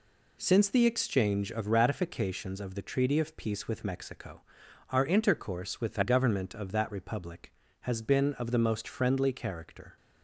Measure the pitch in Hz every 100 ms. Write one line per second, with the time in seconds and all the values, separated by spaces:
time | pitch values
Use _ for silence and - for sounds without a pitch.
0 | _ _ _ _ - 185 202 254 233 233
1 | - 131 104 101 101 113 104 113 120 -
2 | 185 - 98 90 95 98 98 92 - -
3 | 127 147 156 - 107 104 - 110 101 90
4 | - - - 82 _ - - - - 127
5 | 135 196 214 156 - 90 90 - 113 -
6 | 104 123 127 98 92 110 95 107 107 101
7 | - 107 85 82 - _ _ _ - 117
8 | 113 139 143 - 117 120 113 110 - -
9 | 127 135 135 123 - 82 82 - - -
10 | _ _